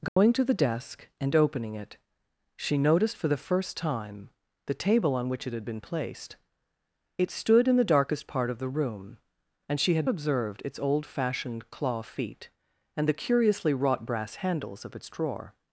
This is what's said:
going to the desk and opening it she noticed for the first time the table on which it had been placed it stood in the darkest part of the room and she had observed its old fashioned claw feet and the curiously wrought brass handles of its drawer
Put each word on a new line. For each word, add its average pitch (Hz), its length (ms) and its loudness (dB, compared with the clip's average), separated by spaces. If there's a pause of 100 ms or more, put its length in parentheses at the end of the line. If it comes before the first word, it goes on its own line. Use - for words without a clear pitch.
going 202 300 4
to 262 100 2
the 247 120 2
desk 120 540 -2 (100)
and 139 160 0
opening 123 400 2
it 104 220 -12 (600)
she - 180 -2
noticed 160 400 4
for - 120 -4
the 143 180 0
first 185 320 -2
time 107 540 -4 (340)
the 143 80 -4
table 190 400 2
on 127 160 -2
which 127 160 -4
it 120 80 -4
had 113 100 -6
been 110 180 -6
placed - 560 -8 (840)
it 180 100 2
stood 233 380 4
in 254 80 6
the 233 160 4
darkest 143 340 2
part 123 240 0
of 120 80 -4
the 131 120 -4
room 117 500 -4 (500)
and 147 100 0
she 180 140 2
had 160 160 2
observed 143 560 -2
its 131 140 -8
old 143 260 0
fashioned 127 680 -4
claw 120 300 -2
feet - 480 -8 (480)
and 151 100 0
the - 60 2
curiously 226 600 2
wrought 131 320 0
brass 113 300 -4
handles 123 480 -4
of 110 140 -12
its - 100 -14
drawer 104 460 -6 (200)